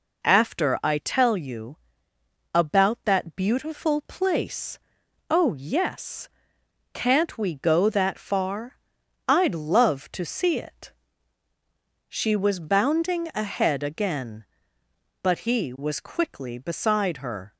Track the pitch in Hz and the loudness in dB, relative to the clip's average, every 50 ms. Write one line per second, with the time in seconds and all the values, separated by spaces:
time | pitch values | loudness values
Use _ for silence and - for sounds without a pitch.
0 | _ _ _ _ - - 185 208 233 - - - 160 135 127 - - 151 151 151 | _ _ _ _ 2 4 6 6 4 2 -2 -2 0 0 0 0 0 0 -2 -2
1 | _ - - 262 254 240 220 185 147 131 120 113 110 120 151 _ _ _ _ _ | _ -2 2 4 4 4 4 0 -4 -6 -6 -6 -8 -10 -12 _ _ _ _ _
2 | _ _ _ _ _ _ _ _ _ _ - 175 170 151 - 196 196 208 240 _ | _ _ _ _ _ _ _ _ _ _ 0 0 2 4 4 4 4 4 2 _
3 | _ 214 196 185 - 156 _ - 185 202 233 262 - 311 311 - - 320 294 302 | _ 0 0 0 0 -4 _ -2 0 0 0 0 -2 -6 -10 -2 0 0 0 0
4 | _ - - - 370 381 349 208 113 - - - - - - - _ _ _ _ | _ -8 -4 -2 0 2 2 0 -2 -4 -6 -10 -10 -10 -12 -14 _ _ _ _
5 | _ _ _ _ _ _ 311 349 359 247 160 131 135 151 220 330 381 - - - | _ _ _ _ _ _ 2 2 2 2 0 -2 -6 -2 -2 0 0 -2 -4 -8
6 | - - - - - - _ _ _ _ _ _ _ _ _ _ _ _ _ - | -12 -10 -10 -12 -14 -16 _ _ _ _ _ _ _ _ _ _ _ _ _ -4
7 | - 247 262 294 339 - - - 214 185 156 135 - 170 156 170 196 220 202 202 | 0 2 2 2 2 -2 -4 -4 -2 -2 -2 0 2 4 4 4 4 2 2 2
8 | 190 190 - - - - 202 190 185 190 196 214 233 247 _ _ _ _ _ _ | 0 0 -2 -6 -6 -2 -2 0 0 -2 -4 -6 -8 -12 _ _ _ _ _ _
9 | _ _ _ _ _ - 269 339 370 247 175 160 151 151 170 226 247 190 143 135 | _ _ _ _ _ 2 4 4 4 2 0 -2 -2 2 4 6 6 6 2 0
10 | - - - - 175 - - - - 349 320 233 - - _ _ - - _ _ | -6 -12 -8 -8 -6 -6 -4 -2 0 0 0 -2 -4 -8 _ _ -20 -20 _ _
11 | _ _ _ _ _ _ _ _ _ _ _ _ _ _ _ _ _ _ _ _ | _ _ _ _ _ _ _ _ _ _ _ _ _ _ _ _ _ _ _ _
12 | _ _ - - - 214 214 202 185 202 196 180 160 151 196 196 220 277 311 330 | _ _ -8 -4 0 0 0 2 2 0 0 -2 -2 0 2 2 4 2 2 0
13 | 320 - 359 349 339 320 - 226 214 196 - - 233 165 147 135 147 147 156 - | 0 0 -2 -2 -4 -4 -4 -4 -6 -4 -2 0 0 2 2 0 -4 -6 -4 -4
14 | 208 190 156 139 127 117 107 110 - _ _ _ _ _ _ _ _ _ _ _ | -2 -2 -2 -4 -4 -6 -10 -12 -16 _ _ _ _ _ _ _ _ _ _ _
15 | _ _ _ _ - 185 175 - - 233 247 240 175 131 123 135 139 151 151 - | _ _ _ _ -2 -2 -2 0 -2 -2 -2 -2 -2 -4 -6 -6 -4 -4 -4 -4
16 | _ - - - 339 - - - 139 123 120 123 - 175 165 - - 220 214 214 | _ -8 -2 -2 -2 -2 -4 -10 -8 -8 -8 -8 -6 -6 -6 -2 0 0 2 2
17 | 202 185 156 123 135 127 113 98 95 - _ | 0 -2 -4 -4 -6 -6 -6 -6 -10 -12 _